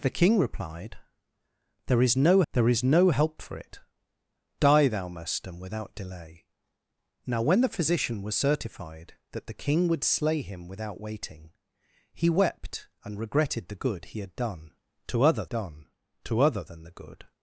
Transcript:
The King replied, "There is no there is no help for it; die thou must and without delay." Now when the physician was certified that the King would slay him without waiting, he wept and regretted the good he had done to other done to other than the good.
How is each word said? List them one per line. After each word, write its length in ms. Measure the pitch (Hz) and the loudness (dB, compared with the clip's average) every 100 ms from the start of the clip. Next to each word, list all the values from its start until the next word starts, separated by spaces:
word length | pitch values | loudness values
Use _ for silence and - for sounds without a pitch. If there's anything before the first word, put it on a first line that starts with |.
The 80 | 135 | -2
King 300 | - 180 226 | 4 4 4
replied, 580 | 135 - 82 82 120 - - _ _ _ _ _ _ _ | 2 -2 -6 -8 -10 -12 -18 _ _ _ _ _ _ _
"There 160 | - 120 | 0 4
is 160 | 123 131 | 4 4
no 240 | 147 196 170 | 6 6 4
there 160 | 127 117 | 2 4
is 160 | 117 | 4
no 240 | 127 160 185 | 4 4 4
help 320 | 131 156 - | 4 0 -2
for 160 | - 85 | -12 -12
it; 240 | - - _ _ _ _ _ _ _ _ | -12 -20 _ _ _ _ _ _ _ _
die 280 | 143 151 143 | 4 6 4
thou 220 | 104 90 | 0 -4
must 380 | 85 82 - 92 | -8 -6 -8 -8
and 120 | 85 | -10
without 360 | 92 110 107 | -6 -6 -6
delay." 500 | - 92 90 80 82 _ _ _ _ _ _ _ _ | -8 -8 -10 -14 -18 _ _ _ _ _ _ _ _
Now 160 | - 120 | -4 0
when 220 | 120 202 | 4 4
the 60 | 254 | 2
physician 520 | - 156 170 - 110 | 0 0 0 -2 -4
was 160 | 101 | -4
certified 800 | - 135 147 110 - 82 80 85 - _ | -2 0 0 -4 -8 -12 -12 -18 -20 _
that 160 | 117 - | -10 -10
the 80 | |
King 340 | 107 - 156 175 | -6 0 2 2
would 160 | 160 | 0
slay 380 | - - 151 160 | -2 0 0 -2
him 260 | 87 90 87 | -4 -10 -10
without 320 | 95 107 95 | -8 -8 -6
waiting, 520 | 107 110 - 78 78 _ _ _ _ _ _ | -8 -8 -10 -14 -20 _ _ _ _ _ _
he 180 | - 170 | -2 0
wept 580 | 165 185 - - - - _ | 4 2 0 -10 -10 -14 _
and 160 | 107 104 | -10 -6
regretted 480 | 110 143 147 117 90 | 0 0 0 -4 -6
the 80 | 101 | -4
good 300 | 131 90 - | -4 -4 -8
he 140 | 110 | -8
had 140 | 95 | -8
done 400 | - 120 87 78 _ _ _ - | -4 -4 -4 -14 _ _ _ -4
to 160 | 117 | 4
other 240 | 143 120 90 | 4 4 -4
done 420 | 117 92 76 71 _ _ _ | -4 -6 -12 -20 _ _ _
to 160 | - 113 | -2 2
other 260 | 147 113 | 2 2
than 200 | 80 82 | -8 -14
the 80 | 80 | -16
good. 340 | - 82 90 - _ | -14 -16 -16 -20 _